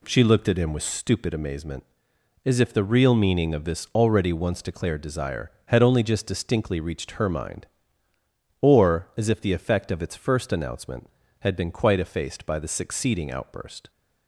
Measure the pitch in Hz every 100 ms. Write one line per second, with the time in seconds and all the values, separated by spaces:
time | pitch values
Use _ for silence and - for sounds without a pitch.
0 | - - 113 110 - 90 82 76 - -
1 | - 113 87 78 76 71 76 65 _ _
2 | _ _ _ _ 135 123 120 - 98 123
3 | 127 117 98 90 82 78 80 80 - 110
4 | 117 107 90 82 87 87 - - 90 78
5 | 76 76 67 60 55 _ _ 117 120 127
6 | 110 110 - 95 - 113 - 87 80 80
7 | - - 104 78 50 50 - _ _ _
8 | _ _ _ _ _ _ 139 135 92 82
9 | - - 107 110 101 87 - 104 - 87
10 | 85 - - 127 - 90 67 62 - 62
11 | - _ _ _ 101 90 85 - 113 98
12 | 85 85 67 - - 78 76 - 92 -
13 | 135 95 71 65 - 50 - - - _
14 | _ _